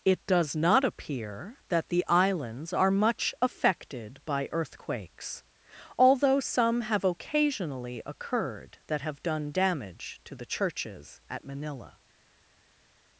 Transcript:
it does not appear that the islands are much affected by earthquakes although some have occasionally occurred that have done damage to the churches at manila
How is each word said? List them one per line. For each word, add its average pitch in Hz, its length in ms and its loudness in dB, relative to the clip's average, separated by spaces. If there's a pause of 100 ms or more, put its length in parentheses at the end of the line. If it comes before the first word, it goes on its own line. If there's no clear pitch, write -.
it 190 220 2
does 170 300 2
not 175 280 4
appear 131 760 -6 (100)
that 170 200 0
the 175 180 2
islands 170 680 2
are 185 160 4
much 208 500 2
affected 139 840 -2
by 139 260 0
earthquakes - 920 -6 (520)
although 269 440 6
some 233 420 0
have 220 220 0
occasionally 165 1000 -2
occurred 135 840 -4
that 147 140 -2
have 147 200 -6
done 151 300 -2
damage 151 720 -2
to - 100 -14
the 123 120 -8
churches - 840 -6
at - 160 -8
manila 135 540 -8 (1200)